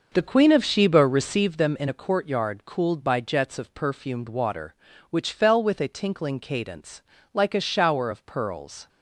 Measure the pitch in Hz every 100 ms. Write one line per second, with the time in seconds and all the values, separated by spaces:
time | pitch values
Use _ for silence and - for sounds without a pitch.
0 | _ 180 - 262 302 302 - - 202 156
1 | 135 135 - 202 202 160 151 147 143 -
2 | - 185 151 127 107 104 - - 170 160
3 | 131 123 117 147 131 - 120 - 147 135
4 | 135 123 117 117 113 85 78 _ _ -
5 | _ 165 - - 214 226 214 190 143 -
6 | 196 196 151 131 - 135 101 82 - -
7 | _ _ _ 214 202 202 - - 170 143
8 | 120 104 - 139 107 85 71 - - _